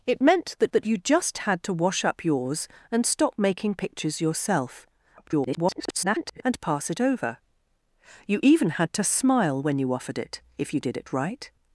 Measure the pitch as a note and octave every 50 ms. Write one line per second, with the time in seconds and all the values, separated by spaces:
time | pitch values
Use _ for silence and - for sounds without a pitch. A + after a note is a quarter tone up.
0 | _ - B3 - B3+ D4+ F#4 F4+ - - - _ A3+ - - A3 - G#3+ A3+ F#3+
1 | _ - C#4+ F4 - - - - - G#3+ F#3+ F3 - - F#3 D#3+ E3 F#3+ F#3 -
2 | - F3 - - - E3 D3 C3 B2 B2+ D3 D#3 - - - - - _ A#3 A#3
3 | A#3+ - - - D#4 C#4 _ - G3+ G3 F#3 - - G#3 G3 - - - _ -
4 | - D#3 D3+ - E3 D#3+ D#3+ - - - G3 D3+ B2+ B2+ - - - _ _ _
5 | _ _ _ - _ - E3 D3 C3 A#2+ C#3 - E3 F#3 - - - - - -
6 | - F#3 A3 E4+ - - _ - - B3+ A#3+ - - E3+ D3+ C#3+ - - E3+ -
7 | A#3+ C4+ C4+ - - A#2 A#2+ _ _ _ _ _ _ _ _ _ _ _ _ _
8 | _ - - - - - G3+ - - C4+ D#4 D#4+ C#4+ E3+ - - E3+ D#3+ - -
9 | G3+ - - - - C4 C4 B3 G3+ D#3 C3+ C3+ C#3 D3+ C#3+ C3+ C3+ B2+ B2+ B2+
10 | - - C3 B2 - - - - _ _ _ - C#3+ - - C#3+ - C3 - -
11 | - - - C3 C3+ F3+ B3 _ - - _ _ _ _